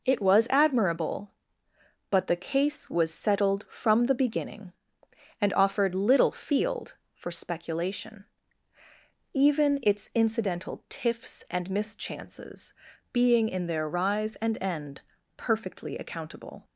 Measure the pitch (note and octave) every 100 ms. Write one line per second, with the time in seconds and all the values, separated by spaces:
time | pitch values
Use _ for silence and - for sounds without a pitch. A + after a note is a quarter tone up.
0 | - B3+ F#3+ G3+ A3 C4+ D4+ B3+ F#3+ E3
1 | D#3+ - G3+ _ _ _ _ _ _ _
2 | _ F#3+ F#3+ F3 - C4+ C#4+ - - E3+
3 | E3 - - G3+ G3 G3 - - - A3
4 | A#3+ B3+ B3+ F3+ D3 - F3 _ _ _
5 | _ _ - _ G3+ - G3 - G3 F3+
6 | G#3 C4+ E3 - - C#4 D3 - - -
7 | _ _ F3 - - E3 - E3 F3+ G3
8 | - - - _ _ _ _ _ - -
9 | _ _ _ C4 C#4+ C#4+ D4 C#4+ G#3+ G3+
10 | - A3+ A3+ A3+ G3+ F3 - - _ -
11 | A#3 A#3 - - - F3+ F3+ G3 G#3+ -
12 | - D3 - - - - - _ - -
13 | _ A#3+ B3 A#3 A3 F#3 E3+ D#3+ D#3 F3
14 | F#3+ G#3 G#3+ A3 A3+ A3 F#3+ E3 D3 C#3+
15 | _ _ _ - - A3 G3+ - - C#3+
16 | - E3+ D#3+ - - - _